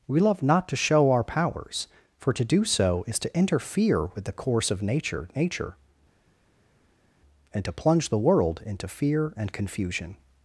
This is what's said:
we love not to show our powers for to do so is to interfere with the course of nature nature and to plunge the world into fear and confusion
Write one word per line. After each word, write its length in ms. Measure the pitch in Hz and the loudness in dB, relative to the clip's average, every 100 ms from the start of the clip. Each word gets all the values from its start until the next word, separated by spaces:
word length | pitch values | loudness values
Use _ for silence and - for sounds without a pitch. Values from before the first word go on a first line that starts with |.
| - | 0
we 120 | 143 | 2
love 220 | 208 190 | 2 2
not 260 | 135 170 - | 4 2 2
to 60 | |
show 360 | 139 - 156 139 | -4 2 4 6
our 120 | 127 | 4
powers 640 | 117 156 170 - - - - _ _ _ | 0 -2 -2 -4 -10 -10 -12 _ _ _
for 160 | - | -2
to 120 | 120 | 0
do 200 | 117 185 | 2 2
so 380 | 220 - 95 90 92 | 2 2 2 2 -2
is 120 | - | -4
to 180 | - 165 | -2 0
interfere 680 | 190 151 - - 214 98 85 | 2 0 -2 -2 2 2 0
with 180 | - | -6
the 60 | 95 | -10
course 400 | - - 117 - | -6 -2 0 0
of 100 | 98 | -2
nature 480 | 101 139 - 69 85 | -2 -2 -4 -8 -8
nature 420 | - 170 - - - _ _ _ _ _ _ _ _ _ _ _ _ _ _ _ _ _ | -4 -4 -4 -10 -12 _ _ _ _ _ _ _ _ _ _ _ _ _ _ _ _ _
and 120 | 104 | -6
to 80 | - | -6
plunge 380 | - 156 165 - | -2 2 2 2
the 80 | 107 | 2
world 420 | 127 185 107 - | 4 4 2 -2
into 240 | - 98 - | -8 -8 -10
fear 460 | - 143 151 151 117 | -4 -2 0 -4 -6
and 120 | 104 | -8
confusion 640 | - 101 - 90 - 90 104 _ _ | -4 -6 -4 -4 -6 -10 -16 _ _